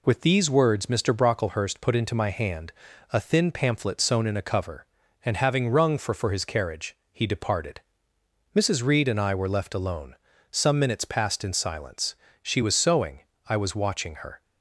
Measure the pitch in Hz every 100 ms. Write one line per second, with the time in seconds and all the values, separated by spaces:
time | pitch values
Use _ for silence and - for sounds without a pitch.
0 | - 117 160 196 165 135 127 107 - 117
1 | - 113 120 117 107 - 98 - - 120
2 | 117 117 104 95 107 82 85 _ - -
3 | _ 113 - 165 175 - 127 117 101 -
4 | - 117 113 104 - 107 87 76 _ _
5 | _ _ - 104 135 127 120 139 165 147
6 | - 107 110 98 - 113 90 80 - _
7 | _ _ 107 98 - 92 73 - _ _
8 | _ _ _ _ _ 208 214 151 123 147
9 | 135 104 101 95 95 98 - 98 92 85
10 | 67 - _ _ _ - 151 143 135 107
11 | - - 104 - 101 90 90 80 67 -
12 | - - _ _ - 131 110 - 170 170
13 | 85 69 _ _ - 107 101 107 101 92
14 | 87 78 - - _ _